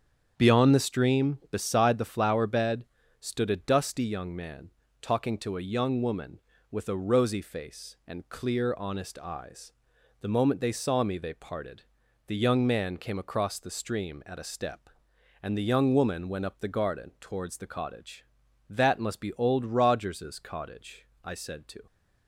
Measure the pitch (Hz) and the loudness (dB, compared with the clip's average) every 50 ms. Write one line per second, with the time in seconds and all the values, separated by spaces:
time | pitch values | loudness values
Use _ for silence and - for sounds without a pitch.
0 | _ _ _ _ _ _ _ - 120 117 117 117 127 135 139 135 - - - 127 | _ _ _ _ _ _ _ 6 8 8 10 10 10 8 8 6 4 0 0 2
1 | 123 127 131 135 135 143 143 135 - _ - 104 - - - 113 113 120 120 110 | 4 4 4 4 2 2 0 -4 -8 _ -6 -4 -4 2 4 6 6 6 4 2
2 | 113 - - 117 107 107 107 113 117 110 113 117 113 113 113 120 120 _ _ _ | -2 -6 0 0 2 2 4 2 0 0 0 0 0 0 -2 -4 -8 _ _ _
3 | _ _ _ _ - - - - 113 104 101 90 - - 131 143 143 - - - | _ _ _ _ -14 -8 -2 -2 0 0 0 -2 2 4 4 4 4 0 -4 -4
4 | 123 110 107 95 90 90 87 87 85 80 73 67 - 92 _ _ _ _ _ _ | -2 -2 -2 -4 -6 -6 -8 -8 -8 -10 -12 -14 -18 -20 _ _ _ _ _ _
5 | - - 117 113 - 127 113 104 - 110 95 90 90 95 107 120 127 131 131 123 | -2 -2 -2 0 0 -4 -4 -4 -4 -6 -4 -4 -4 -2 -2 0 0 0 0 0
6 | 120 120 110 90 71 65 67 - _ _ _ _ _ _ - 107 - - 98 95 | 0 0 -2 -4 -6 -10 -16 -20 _ _ _ _ _ _ -8 -6 -4 -2 -4 -2
7 | 92 98 120 127 123 113 107 101 90 - - 85 73 - - - - - - _ | 0 4 4 4 4 4 0 -6 -6 -8 -12 -12 -12 -12 -16 -16 -18 -18 -20 _
8 | _ - 87 87 - _ - - - 123 120 120 120 123 - - 101 98 98 98 | _ -12 -12 -12 -12 _ -12 -6 -4 -2 0 0 0 0 -2 -4 -4 -4 -4 -6
9 | 90 - - - - 87 82 69 62 - - - - - _ _ _ _ _ _ | -6 -8 -12 -12 -10 -10 -10 -10 -10 -14 -18 -20 -20 -20 _ _ _ _ _ _
10 | _ _ _ _ - 104 107 120 131 139 131 123 123 120 113 - - 143 131 127 | _ _ _ _ -4 0 2 4 4 4 4 2 0 -2 -2 -2 -2 0 2 2
11 | 120 104 92 87 82 80 78 _ - - 92 80 73 - - - _ _ _ _ | 2 0 -2 -4 -6 -8 -10 _ -12 -10 -10 -10 -10 -12 -16 -20 _ _ _ _
12 | _ _ _ _ _ - 107 101 113 123 123 127 123 123 120 110 98 92 90 87 | _ _ _ _ _ -6 -2 2 4 4 4 4 4 4 2 2 0 -2 -4 -6
13 | - - 101 95 92 - - 110 101 98 - - _ 90 - - - - 120 107 | -6 -6 -6 -6 -6 -4 -2 -2 -2 -2 -4 -8 _ -10 -10 -10 -6 -4 -4 -4
14 | 95 85 73 71 - - 90 - 76 - - - - 82 - _ _ - _ _ | -4 -6 -8 -12 -14 -14 -14 -12 -12 -12 -8 -6 -6 -8 -8 _ _ -20 _ _
15 | _ _ _ _ _ _ _ _ - 98 104 104 101 107 123 131 139 131 127 139 | _ _ _ _ _ _ _ _ -4 -4 -2 0 2 2 4 4 4 4 4 4
16 | 135 110 87 85 90 90 98 95 95 95 - _ - 101 90 113 107 98 85 69 | 4 2 0 -4 -6 -6 -4 -4 -4 -6 -6 _ -8 -6 -2 -2 -2 0 -2 -4
17 | 60 - _ _ - - 107 95 90 85 - - 98 - - 92 80 69 - 57 | -10 -16 _ _ -14 -8 -8 -6 -6 -8 -10 -12 -14 -10 -8 -8 -8 -8 -10 -14
18 | - - - - _ _ _ _ _ _ _ _ _ _ 101 110 127 135 - - | -18 -18 -20 -20 _ _ _ _ _ _ _ _ _ _ 0 2 4 4 4 2
19 | 113 107 - _ - 101 - - 120 123 131 131 120 110 113 123 123 120 123 113 | -2 -4 -4 _ -8 -8 -4 0 2 2 2 0 -2 0 2 4 4 4 4 2
20 | 104 95 82 - 80 76 - - - - - 82 73 71 - - - - - - | -2 -8 -8 -8 -12 -14 -14 -16 -14 -10 -8 -8 -8 -10 -14 -18 -18 -20 -20 -20
21 | _ _ _ _ - 85 90 - - - 80 78 80 - - - - _ _ _ | _ _ _ _ -12 -12 -12 -10 -10 -12 -12 -12 -14 -16 -18 -20 -20 _ _ _
22 | _ _ _ _ _ | _ _ _ _ _